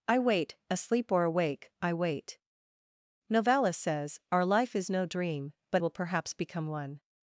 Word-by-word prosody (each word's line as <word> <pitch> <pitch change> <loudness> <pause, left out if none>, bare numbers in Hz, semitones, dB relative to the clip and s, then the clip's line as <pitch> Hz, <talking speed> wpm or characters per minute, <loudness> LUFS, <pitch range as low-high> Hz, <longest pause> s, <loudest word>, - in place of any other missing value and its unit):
I 230 +3 +5
wait; 215 - +2
asleep 230 +6 0
or 180 -2 +5
awake, 165 -4 0
I 175 -1 +1
wait. 170 - -3 0.9
Novalis 225 -4 +4
says, 150 -2 -2
"Our 180 0 +4
life 220 +6 +3
is 195 -2 -1
no 185 -1 +1
dream, 160 -5 -4 0.2
but 185 -2 +2
will 165 -1 0
perhaps 175 -1 -3
become 165 -2 -5
one." 145 -2 -7
180 Hz, 160 wpm, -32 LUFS, 160-200 Hz, 0.9 s, I